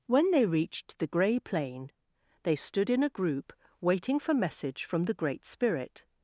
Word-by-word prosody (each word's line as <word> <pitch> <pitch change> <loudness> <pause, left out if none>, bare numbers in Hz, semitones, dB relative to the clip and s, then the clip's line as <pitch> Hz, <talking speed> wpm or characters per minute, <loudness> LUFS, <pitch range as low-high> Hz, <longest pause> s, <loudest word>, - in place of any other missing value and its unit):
When 285 +10 +5
they 280 -9 +6
reached 165 -4 -2
the 160 - -1
grey 190 - +3
plain, 135 - -5 0.5
they 160 -4 +2
stood 200 - -1
in 255 +3 +4
a 290 - +1
group 165 - -3 0.3
waiting 185 +10 +2
for 315 +2 0
message 155 - -1
from 170 -1 -1
the 225 - 0
Great 150 -8 -3
Spirit. 215 - -2
180 Hz, 175 wpm, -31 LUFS, 155-245 Hz, 0.5 s, they